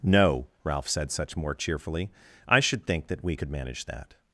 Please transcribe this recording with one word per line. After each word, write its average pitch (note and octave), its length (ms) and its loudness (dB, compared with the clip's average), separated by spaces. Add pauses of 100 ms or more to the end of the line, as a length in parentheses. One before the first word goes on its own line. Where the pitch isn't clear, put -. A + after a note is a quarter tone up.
"No," F#2 440 6 (160)
Ralph C#2+ 260 -2
said D2+ 220 -2
such - 260 -4
more D2+ 160 -4
cheerfully, E2 560 -4 (380)
"I - 120 6
should C3 260 -2
think E2 220 -2
that - 160 -6
we E2+ 140 -2
could C#2+ 140 -6
manage C2 360 -8
that." - 300 -12 (180)